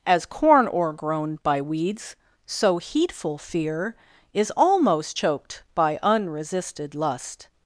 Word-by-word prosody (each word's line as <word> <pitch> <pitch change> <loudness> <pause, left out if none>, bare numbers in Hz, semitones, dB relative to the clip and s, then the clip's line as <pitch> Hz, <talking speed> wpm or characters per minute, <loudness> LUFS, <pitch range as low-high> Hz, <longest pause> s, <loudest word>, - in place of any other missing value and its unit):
As 175 -2 +4
corn 300 -6 +6
o'ergrown 155 -3 -3
by 145 -2 +1
weeds, 160 +8 -4 0.3
so 195 -5 +2
heedful 240 - -2
fear 165 +7 -4 0.4
Is 210 +1 0
almost 295 - +4
choked 145 -4 -3
by 155 -3 +2
unresisted 165 -6 -2
lust. 150 -4 -5
165 Hz, 110 wpm, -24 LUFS, 155-210 Hz, 0.4 s, corn